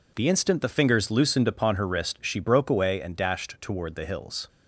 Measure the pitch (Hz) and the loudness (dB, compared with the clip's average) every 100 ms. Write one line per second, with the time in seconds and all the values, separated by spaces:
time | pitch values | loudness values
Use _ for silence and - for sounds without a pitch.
0 | _ - 131 185 - 175 123 - 139 117 | _ -2 0 2 0 0 0 2 4 4
1 | - 110 143 135 113 - 113 98 98 87 | 2 2 2 4 2 2 0 0 0 -2
2 | 80 - - 104 104 127 143 110 95 95 | -4 -6 -6 -4 2 2 4 0 2 0
3 | 85 85 92 90 - - - 95 82 80 | -6 -2 -2 -2 -8 -12 -8 -6 -6 -6
4 | 80 92 - - - _ | -6 -6 -8 -12 -12 _